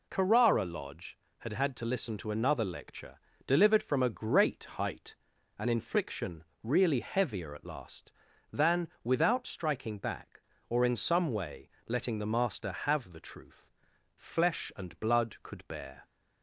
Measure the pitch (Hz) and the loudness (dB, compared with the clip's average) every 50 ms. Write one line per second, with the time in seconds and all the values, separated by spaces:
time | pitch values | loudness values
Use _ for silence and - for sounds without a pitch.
0 | _ _ - - 190 185 220 240 247 208 143 113 95 90 85 80 69 69 73 82 | _ _ -2 0 4 6 6 6 8 6 6 4 2 0 -2 -6 -6 -8 -10 -12
1 | - - - _ _ _ _ _ - 107 104 101 139 143 131 - 120 117 127 123 | -14 -16 -16 _ _ _ _ _ -8 -6 -2 0 0 -2 0 -2 -2 -2 -2 -2
2 | - - 110 101 - 107 104 110 117 135 151 - 110 95 85 73 - - - - | -2 -4 -4 -4 -4 -2 -2 2 2 2 2 2 0 -2 -2 -6 -10 -12 -14 -14
3 | - 65 67 _ _ _ _ _ - - 131 156 196 208 214 208 - - - 135 | -14 -14 -16 _ _ _ _ _ 0 2 4 6 6 6 4 2 2 2 2 2
4 | 127 123 101 - 113 110 131 185 214 233 - _ - - - - 98 101 80 - | 2 0 0 -2 -2 2 4 4 4 4 0 _ -16 -12 -4 -4 -2 -2 -4 -6
5 | _ - - _ _ _ _ _ _ _ _ - 107 120 117 113 - - - 208 | _ -18 -18 _ _ _ _ _ _ _ _ -4 0 0 0 0 -2 0 -2 -2
6 | - - - - 120 98 85 80 - _ _ _ - 110 139 185 190 170 151 120 | -2 -2 -6 -4 -4 -4 -6 -8 -14 _ _ _ -4 0 2 4 4 4 2 0
7 | - - - 190 190 131 110 92 82 73 73 73 - 90 80 71 65 - - - | -2 -2 0 0 0 0 -2 -6 -6 -6 -10 -10 -8 -10 -10 -10 -10 -12 -14 -14
8 | _ - _ _ _ _ _ _ _ _ - 113 147 165 170 175 170 - _ _ | _ -18 _ _ _ _ _ _ _ _ 0 2 2 2 2 0 -2 -6 _ _
9 | _ 120 127 120 156 185 240 254 - - - - - 156 143 - - 113 107 101 | _ 0 2 4 4 2 2 0 -2 -8 -8 -4 -2 -2 -2 -2 -4 -6 -6 -4
10 | - 117 90 64 - _ _ - _ _ _ _ _ _ 117 123 123 123 123 117 | -4 -4 -4 -6 -10 _ _ -20 _ _ _ _ _ _ 2 2 4 4 2 2
11 | - - 165 180 180 151 117 104 87 76 71 67 69 _ _ _ _ - 117 120 | 2 2 2 2 2 0 0 -2 -4 -4 -6 -12 -14 _ _ _ _ -4 -4 -2
12 | - 123 113 104 104 107 110 120 123 120 - - - 98 90 - - 143 151 147 | -2 -2 -2 -2 0 0 2 2 0 0 -2 -4 -6 -6 -6 -4 0 0 0 0
13 | 123 90 87 80 - - - 80 65 69 - - - _ _ _ _ _ _ _ | -2 -8 -16 -14 -14 -12 -14 -14 -16 -16 -20 -20 -20 _ _ _ _ _ _ _
14 | _ _ _ _ - - - 165 165 180 - - - - - - 95 87 - _ | _ _ _ _ -20 -4 0 2 2 2 2 -2 -10 -10 -8 -8 -8 -8 -6 _
15 | 110 113 120 120 117 113 - - _ - - 87 - _ 80 76 71 65 67 - | 0 2 4 4 2 0 -6 -14 _ -12 -12 -12 -10 _ -8 -8 -8 -10 -12 -16
16 | - _ _ _ _ _ _ _ | -20 _ _ _ _ _ _ _